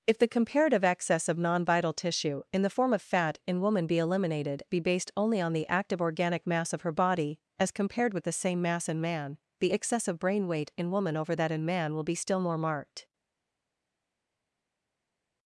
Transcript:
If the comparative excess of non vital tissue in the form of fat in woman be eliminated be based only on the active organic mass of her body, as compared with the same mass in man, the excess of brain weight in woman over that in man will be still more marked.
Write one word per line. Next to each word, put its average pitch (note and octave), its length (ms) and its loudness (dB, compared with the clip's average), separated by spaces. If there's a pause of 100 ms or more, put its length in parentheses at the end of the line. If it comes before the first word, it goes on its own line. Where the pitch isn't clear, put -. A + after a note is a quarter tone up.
If A3 100 4
the A#3+ 100 4
comparative B3 560 2
excess F3+ 460 2
of E3 80 0
non E3+ 260 2
vital E3+ 300 2
tissue D#3 480 -2 (100)
in F#3+ 120 2
the G3 80 2
form B3+ 240 2
of G3 100 0
fat E3+ 360 0 (100)
in F3+ 120 0
woman G3 240 2
be E3 140 2
eliminated D#3+ 680 -2
be F3 140 0
based F3+ 360 0
only G#3+ 240 2
on E3 140 0
the D#3 160 0
active F3+ 320 -2
organic E3+ 460 0
mass E3+ 260 0
of D#3+ 80 -6
her E3+ 100 -2
body, E3 480 0 (200)
as F#3+ 120 2
compared G#3+ 440 -2
with E3+ 80 -4
the E3+ 100 -4
same F3+ 300 -2
mass E3+ 260 -2
in D#3+ 100 -2
man, D#3 380 -4 (220)
the F3+ 140 2
excess A3 340 -2
of F3 120 -4
brain F#3+ 280 0
weight D#3 280 -2
in F3 140 -2
woman F#3 280 0
over D#3 180 -2
that D#3+ 160 0
in D#3 160 -2
man E3 260 -2
will D#3 100 -4
be E3+ 120 -2
still F#3+ 260 -2
more E3+ 160 -2
marked. D#3+ 500 -6 (2500)